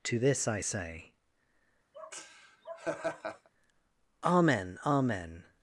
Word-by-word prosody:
To 120 - 0
this 130 +1 +2
I 105 -4 -1
say, 80 -2 -6 3.1
Amen, 140 - +4
amen! 95 - -1
115 Hz, 65 wpm, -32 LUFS, 90-135 Hz, 3.1 s, Amen